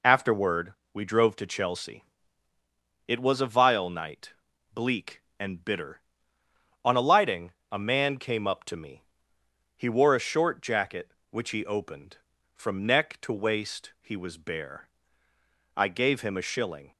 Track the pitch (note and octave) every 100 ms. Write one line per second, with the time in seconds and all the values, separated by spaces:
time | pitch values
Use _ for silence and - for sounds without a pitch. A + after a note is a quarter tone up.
0 | B2 C3 - G#2 G2 E2+ E2+ - _ G2+
1 | F#2+ A2+ A2+ - G2 - F#2 F2+ - -
2 | _ _ _ _ _ _ _ _ _ _
3 | - A#2+ C3 C3 C3 A#2+ B2+ A2 F2+ E2+
4 | D#2+ - - _ _ _ _ - B2 A2+
5 | - - _ _ G2 F2+ A2 G2 C#2+ -
6 | _ _ _ _ _ _ _ _ A#2+ B2
7 | C3 G3+ F3 F2+ F2 _ _ G2+ G#2+ C3+
8 | C#3+ C3+ - A2+ G2+ F#2 - E2+ D2 B1+
9 | _ _ _ _ _ _ _ _ A#2+ A#2
10 | C#3+ B2+ - D#3 E3+ - - A2 F#2+ F2+
11 | - _ _ G#2+ A#2+ A2 G2+ G#2 - D2
12 | C#2+ - _ _ _ _ A2 G2 G#2+ C3+
13 | D#3 - - G#2+ A2 G#2+ G#2 - - _
14 | _ G2+ F2+ E2 E2 E2 C#2+ D2+ - _
15 | _ _ _ _ _ _ _ - G2+ F2+
16 | C3 C3+ A2 F#2+ - - G#2+ D2+ C#2+